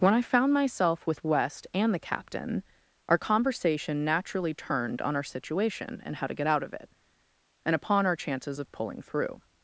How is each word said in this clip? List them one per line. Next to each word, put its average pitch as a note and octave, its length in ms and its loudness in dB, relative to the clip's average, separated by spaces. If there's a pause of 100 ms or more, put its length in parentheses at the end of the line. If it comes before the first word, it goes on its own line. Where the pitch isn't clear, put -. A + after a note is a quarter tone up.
When G3 140 8
I A#3+ 80 4
found C4 280 4
myself B3 540 2
with D#3+ 180 -2
West D3+ 520 0
and G#3+ 180 2
the F3 60 -2
captain, - 640 -4 (440)
our E3+ 120 6
conversation E3+ 840 0
naturally E3 480 -2
turned A#2+ 480 -4
on D3 160 -2
our C#3+ 60 0
situation - 840 -4
and D#3 120 -6
how D3 100 -4
to - 80 -6
get D3 140 -2
out D3+ 160 2
of - 100 -10
it, - 160 -14 (760)
and E3 120 2
upon G3 320 2
our F3 80 2
chances C#3 440 -6
of C#3+ 140 -8
pulling - 300 -6
through. - 400 -4 (220)